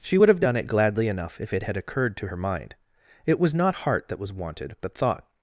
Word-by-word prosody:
She 185 - +1
would 210 +3 +9
have 205 -5 +7
done 125 - +3
it 115 - -1
gladly 110 +1 +3
enough 90 -6 -5
if 110 - -8
it 95 - 0
had 105 -1 -4
occurred 115 +3 -2
to 105 - -6
her 90 - -8
mind: 95 0 -5 0.5
it 160 +1 +3
was 170 -3 +3
not 180 +2 +3
heart - - -1
that - - -6
was 100 0 -8
wanted, 85 -5 -9
but - - -8
thought! - - -1
110 Hz, 255 wpm, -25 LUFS, 95-160 Hz, 0.5 s, would